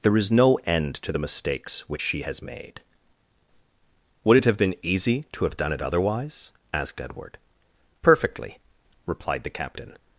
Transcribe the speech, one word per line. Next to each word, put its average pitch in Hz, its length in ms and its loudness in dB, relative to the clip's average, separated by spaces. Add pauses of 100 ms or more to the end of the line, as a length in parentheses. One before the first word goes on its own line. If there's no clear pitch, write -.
There 107 140 4
is 104 140 2
no 127 240 6 (100)
end 78 380 0
to 80 100 -4
the 78 80 -4
mistakes - 680 -4
which 71 140 -6
she - 200 -4
has - 220 -8
made."" - 400 -16 (1400)
Would 113 120 8
it - 100 6
have 110 120 4
been 95 260 2
easy 107 480 0
to - 140 -2
have 78 100 -2
done 76 160 -2
it 73 100 -4
otherwise?" 101 720 -2 (220)
asked - 260 -4
Edward." - 380 -12 (640)
Perfectly," - 580 2 (460)
replied 71 400 -4
the 73 100 -8
Captain. - 420 -10 (220)